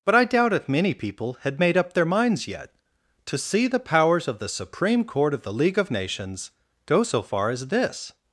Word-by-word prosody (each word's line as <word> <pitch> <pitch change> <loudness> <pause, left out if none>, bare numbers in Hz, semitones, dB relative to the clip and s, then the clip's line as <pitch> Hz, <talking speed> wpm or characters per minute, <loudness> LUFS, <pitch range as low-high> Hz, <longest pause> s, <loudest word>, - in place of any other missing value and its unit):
But 200 - +4
I 245 +1 +8
doubt 240 0 +3
if - - -1
many 160 +7 +1
people 115 +4 -8
had 140 0 -4
made 175 0 +4
up 180 0 +1
their 175 -2 +3
minds 220 +7 +1
yet - - -11 0.5
to - - -4
see 215 +6 +1
the 255 0 0
powers 165 -5 +3
of 125 -6 -4
the - - -7
Supreme 230 +6 -1
Court 150 -8 0
of 140 - -5
the 95 - -8
League 175 - +1
of 200 -2 +1
Nations 95 0 -6 0.4
go - - +4
so - - 0
far 100 +3 -2
as 130 +1 -6
this. - - -2
170 Hz, 215 wpm, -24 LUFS, 125-205 Hz, 0.5 s, I